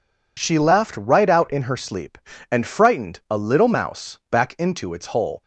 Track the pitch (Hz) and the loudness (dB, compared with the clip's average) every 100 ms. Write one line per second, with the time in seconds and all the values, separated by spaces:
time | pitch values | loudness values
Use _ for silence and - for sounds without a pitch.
0 | _ _ _ - - 156 151 190 220 - | _ _ _ -10 -2 2 4 4 2 -8
1 | 104 160 202 170 170 143 123 127 - 98 | 2 4 6 4 2 -4 -4 -6 -6 -8
2 | 73 - _ - - 123 113 - 226 180 | -10 -18 _ -20 -4 -2 -2 4 4 4
3 | 95 - _ 107 104 147 240 160 82 - | -6 -12 _ -6 0 2 2 2 -4 -10
4 | - - _ 117 123 - 175 175 92 85 | -16 -18 _ 0 0 -2 -4 -4 -8 -10
5 | - 123 87 - | -6 -4 -4 -6